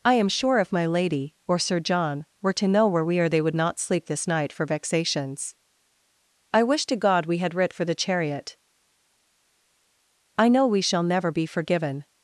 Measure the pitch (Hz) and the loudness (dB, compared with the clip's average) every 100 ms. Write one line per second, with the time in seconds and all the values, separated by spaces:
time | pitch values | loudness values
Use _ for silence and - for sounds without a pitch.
0 | 240 254 202 - 262 247 180 180 165 170 | 4 4 2 0 2 2 2 0 0 0
1 | 165 147 143 _ - 175 - 175 160 180 | 0 -2 -6 _ -4 -2 0 -2 0 0
2 | 160 143 151 _ 190 - 196 202 220 170 | 0 -4 -10 _ -4 0 2 4 4 2
3 | 160 175 165 160 156 160 165 - - 180 | 2 2 2 2 0 0 -2 -2 -2 -4
4 | - 151 - 165 143 - 151 151 - 165 | -2 -6 -2 -2 -2 -4 -4 -4 -2 -2
5 | 165 151 135 135 - - _ _ _ _ | -2 -4 -6 -8 -10 -12 _ _ _ _
6 | _ _ _ _ _ 220 233 302 - 233 | _ _ _ _ _ 0 2 0 -2 0
7 | 202 180 160 170 180 175 180 - 170 165 | 2 2 0 -2 -2 0 -2 -2 -4 -2
8 | - 180 151 143 - - _ _ _ _ | -2 -2 -2 -6 -10 -20 _ _ _ _
9 | _ _ _ _ _ _ _ _ _ _ | _ _ _ _ _ _ _ _ _ _
10 | _ _ _ - 233 247 262 202 185 175 | _ _ _ 2 4 4 4 2 0 0
11 | 170 185 175 160 160 - 156 175 151 139 | 0 0 0 -2 -4 -6 -2 -2 -2 -6
12 | - _ | -12 _